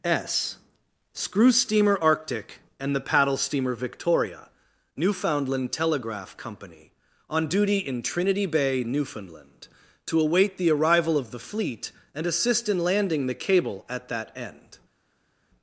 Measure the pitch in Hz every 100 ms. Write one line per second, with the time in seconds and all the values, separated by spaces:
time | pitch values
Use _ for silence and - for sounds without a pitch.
0 | 170 143 90 - - - _ _ _ _
1 | _ - - 202 247 240 - 214 208 190
2 | 160 156 - 113 - - _ _ 139 139
3 | 135 151 139 135 - 143 127 117 123 -
4 | 170 160 107 85 - _ _ _ _ -
5 | 180 202 185 147 135 131 123 - 165 147
6 | 113 104 92 - 120 104 95 78 78 _
7 | _ _ _ 156 156 190 202 202 147 123
8 | - 170 185 196 190 147 139 131 117 143
9 | 139 117 95 80 69 _ - _ _ _
10 | - 165 156 175 202 - 175 151 156 170
11 | 160 151 117 117 - 214 175 117 - -
12 | _ 147 165 160 240 233 - 185 170 202
13 | 196 156 127 123 - 190 127 98 - 123
14 | - 117 110 127 110 73 - - _ _
15 | _ _ _ _ _ _